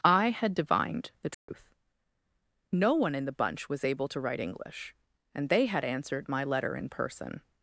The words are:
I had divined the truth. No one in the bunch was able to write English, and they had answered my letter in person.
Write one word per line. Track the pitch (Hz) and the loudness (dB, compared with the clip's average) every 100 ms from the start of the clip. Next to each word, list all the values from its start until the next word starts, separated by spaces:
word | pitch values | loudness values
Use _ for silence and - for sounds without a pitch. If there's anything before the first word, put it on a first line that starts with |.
I | 175 185 226 | 8 6 4
had | 226 220 | 2 0
divined | 180 160 - - - - _ | 0 2 2 2 -4 -8 _
the | - | -8
truth. | - - - _ _ _ _ _ _ _ _ _ _ _ | -8 -16 -18 _ _ _ _ _ _ _ _ _ _ _
No | 180 208 | 2 4
one | 311 190 139 | 4 2 0
in | 135 | -4
the | |
bunch | 139 104 156 - | -2 -2 -2 -6
was | 143 | -2
able | 135 139 139 | 0 0 -2
to | 143 | -2
write | 131 123 | -4 -4
English, | 87 - - - - _ _ _ _ | -4 -6 -12 -12 -16 _ _ _ _
and | - 143 | -6 2
they | 196 254 | 4 4
had | 185 | 0
answered | 120 131 - 139 - | -2 -4 -4 -6 -2
my | 135 | -4
letter | 139 135 - - | 0 -2 -2 -4
in | 135 | -8
person. | - 120 - - - _ _ | -4 -6 -6 -10 -10 _ _